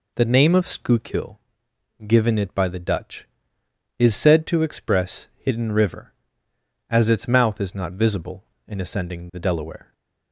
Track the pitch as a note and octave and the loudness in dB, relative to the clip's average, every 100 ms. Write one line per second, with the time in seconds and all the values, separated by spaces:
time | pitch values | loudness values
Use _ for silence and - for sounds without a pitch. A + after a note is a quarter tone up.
0 | _ - A2+ B2+ D3+ F3+ F3 - - A#2 | _ -2 2 4 4 2 0 -8 0 0
1 | - E2+ - - _ _ _ _ _ _ | 0 -6 -6 -16 _ _ _ _ _ _
2 | G#2+ A2+ A2+ A2 G2 - F#2 F2+ F2 E2 | 2 2 2 -2 -2 -2 -2 -2 -4 -4
3 | - - - _ _ _ _ _ _ _ | -6 -20 -20 _ _ _ _ _ _ _
4 | A#2+ - D3+ D#3+ D#3+ E3 D#3 - - F#2+ | 0 4 4 4 2 -2 -2 -6 0 0
5 | F2+ - - _ - A#2 A2+ G#2+ G#2+ - | 0 -10 -16 _ -4 -2 -2 2 0 -2
6 | - _ _ _ _ _ _ _ _ A#2 | -18 _ _ _ _ _ _ _ _ 2
7 | A2 A2 - B2+ A#2 - G2 G2 E2+ F#2+ | 4 2 2 2 2 -2 -6 -4 -8 0
8 | A2 G2+ E2+ F#2 _ _ _ G2+ F2+ G2+ | 0 0 -6 -12 _ _ _ -8 -4 -4
9 | F2 F2 F2 F2+ F#2 E2+ D#2 - _ _ | -4 -8 -10 -4 -2 -2 -6 -12 _ _
10 | _ _ _ | _ _ _